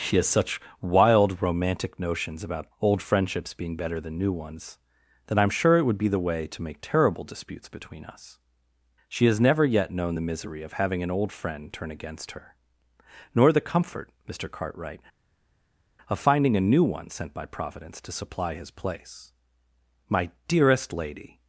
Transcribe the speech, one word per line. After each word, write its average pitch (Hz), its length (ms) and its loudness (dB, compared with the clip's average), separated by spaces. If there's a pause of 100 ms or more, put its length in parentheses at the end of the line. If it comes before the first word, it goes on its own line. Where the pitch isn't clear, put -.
She - 140 -2
has 90 120 4
such - 320 0 (220)
wild 95 600 6
romantic 90 560 -2
notions 82 440 -6
about 80 240 -8 (140)
old 101 220 2
friendships 92 500 0
being 85 220 -6
better 82 260 -4
than 80 160 -8
new 98 160 0
ones, 80 460 -10 (480)
that - 100 0
I 208 60 6
am 202 80 2
sure 170 260 4
it 160 80 2
would 110 140 0
be 107 80 0
the 95 180 0
way 82 220 -2
to - 160 -12
make 78 180 -8
terrible 123 420 0
disputes - 460 -14
between 80 360 -16
us. - 340 -20 (680)
She - 200 4
has 110 120 4
never 147 240 4
yet 110 300 2
known 87 220 -2
the 82 80 -2
misery 82 420 -6
of 78 100 -14
having 92 300 -2
an 87 80 -4
old 98 220 -2
friend 78 380 -8
turn 80 200 -10
against 78 400 -12
her, - 240 -20 (800)
nor 131 160 8
the 151 80 2
comfort, - 500 -2 (160)
Mister - 220 -10
Cartwright, 80 540 -10 (1080)
of 101 100 -2
finding 139 380 4
a 95 140 4
new 160 140 6
one 80 260 -4
sent - 260 -12
by 76 140 -10
Providence 78 540 -10
to - 100 -14
supply 90 420 -6
his 80 160 -12
place!" - 640 -10 (720)
"My 90 220 2 (180)
dearest 135 460 4
lady! 78 460 -8 (100)